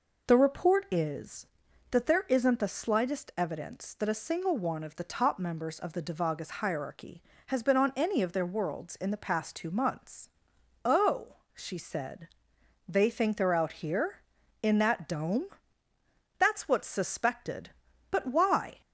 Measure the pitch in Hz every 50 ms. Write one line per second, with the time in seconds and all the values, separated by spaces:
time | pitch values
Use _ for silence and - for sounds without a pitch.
0 | _ _ _ _ _ - 240 247 277 269 277 - - 349 381 392 392 - 190 170
1 | 156 151 143 - - - - - - _ _ _ _ _ _ _ _ _ - 247
2 | 240 - 320 381 392 - 262 262 233 254 247 233 214 185 - - - - 214 214
3 | 247 254 285 - - - _ - 180 160 165 156 - 76 - - - - - _
4 | 214 208 214 - - - 330 359 370 381 330 226 175 165 160 156 156 156 - -
5 | 170 - - - 240 - - - 180 175 165 156 160 160 160 - - 170 - 175
6 | 151 - 160 151 175 165 160 156 160 - - - - 196 170 147 147 135 - -
7 | - - 180 170 _ _ - - _ - 269 247 220 277 262 262 269 262 269 254
8 | 311 381 415 277 190 175 180 190 180 175 185 220 196 156 139 - 175 - - -
9 | 190 196 214 208 - - 180 160 160 - - - - 165 175 214 269 220 - -
10 | _ - - - - _ _ _ _ _ _ _ _ _ _ _ _ 240 269 370
11 | 415 381 185 - - - - _ _ _ _ - - - 190 170 - - - 151
12 | 131 - - - 165 - _ _ _ _ _ _ _ _ _ _ _ - 165 196
13 | 202 233 - - 226 214 208 - 196 180 175 165 160 151 - - - 151 165 208
14 | 302 392 - - _ _ _ _ _ _ _ _ - 214 214 208 214 220 247 -
15 | 160 - - 147 156 165 196 254 359 392 - _ _ _ _ _ _ _ _ _
16 | _ _ _ _ _ _ _ _ 370 415 427 - - - 269 208 - - - 202
17 | 180 - - - - 240 240 - _ - 143 - 170 - - _ _ _ _ _
18 | _ _ - 381 - 269 240 311 370 403 339 175 - - - - _ _